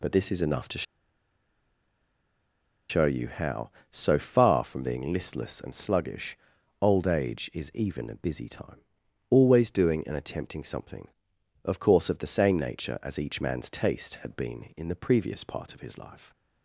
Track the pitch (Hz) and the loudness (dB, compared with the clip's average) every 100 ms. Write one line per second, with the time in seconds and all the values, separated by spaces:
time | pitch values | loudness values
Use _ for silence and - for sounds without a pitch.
0 | - 95 - 90 78 67 - - - _ | 4 2 2 -2 0 -2 -4 -6 -6 _
1 | _ _ _ _ _ _ _ _ _ _ | _ _ _ _ _ _ _ _ _ _
2 | _ _ _ _ _ _ _ _ - 85 | _ _ _ _ _ _ _ _ -2 2
3 | 76 64 60 - 78 55 55 _ _ - | 2 2 -6 -6 -6 -4 -10 _ _ -4
4 | - 73 - - 120 69 - 67 64 62 | 2 2 2 4 6 4 0 -6 -6 -4
5 | 69 90 - 64 58 - - - - 92 | -2 -4 -4 -8 -8 -10 -10 -8 -2 -2
6 | 65 50 - - _ _ _ _ 101 95 | -2 -10 -12 -14 _ _ _ _ 4 4
7 | 90 80 64 55 - - 73 - 104 65 | 4 0 0 -6 -8 -8 -8 -4 -4 -4
8 | 57 53 87 76 60 - - - _ _ | -10 -6 -6 -6 -10 -12 -16 -18 _ _
9 | _ _ _ 127 127 123 117 - 85 78 | _ _ _ 6 8 6 6 4 2 2
10 | - 71 - 82 67 80 - 71 - 50 | -2 -6 -6 -8 -6 -8 -8 -8 -10 -16
11 | - _ _ _ _ _ - 87 - 90 | -16 _ _ _ _ _ -6 0 6 6
12 | - - - - 98 90 64 - - 55 | 6 -2 -2 2 4 4 -2 -6 -8 -8
13 | 71 71 71 - 69 64 - - 104 67 | -8 -6 -6 -4 -4 -4 -6 -2 -2 -2
14 | - - 60 - 60 58 - - 82 87 | -8 -12 -12 -8 -8 -8 -14 -10 -8 -8
15 | - 123 - - - - - - - - | 2 0 2 -8 -8 -10 -12 -16 -16 -14
16 | - - - _ _ _ | -16 -20 -20 _ _ _